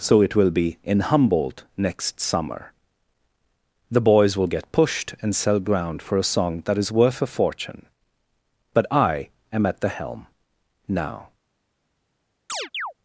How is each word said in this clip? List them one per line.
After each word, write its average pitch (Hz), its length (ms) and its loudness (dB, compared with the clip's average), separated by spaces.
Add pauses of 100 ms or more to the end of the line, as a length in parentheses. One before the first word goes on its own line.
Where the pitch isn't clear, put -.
So 107 220 6
it 95 120 0
will 98 140 4
be 85 340 -2
in 101 180 0
Humboldt 92 600 2 (140)
next - 420 -6
summer. 73 540 -6 (1160)
The 120 100 2
boys 104 340 6
will 95 120 0
get 85 240 -6
pushed - 500 0
and 107 140 -2
sell 104 240 0
ground 90 420 -4
for - 160 -2
a 95 60 0
song 87 420 -2
that 104 140 -2
is 101 120 -4
worth 120 300 2
a 135 60 -2
fortune. - 580 -4 (880)
But 113 160 2
I 85 400 0 (240)
am 107 140 0
at - 140 -4
the 101 80 0
helm, 58 360 -10 (600)
now. 76 440 -6 (1700)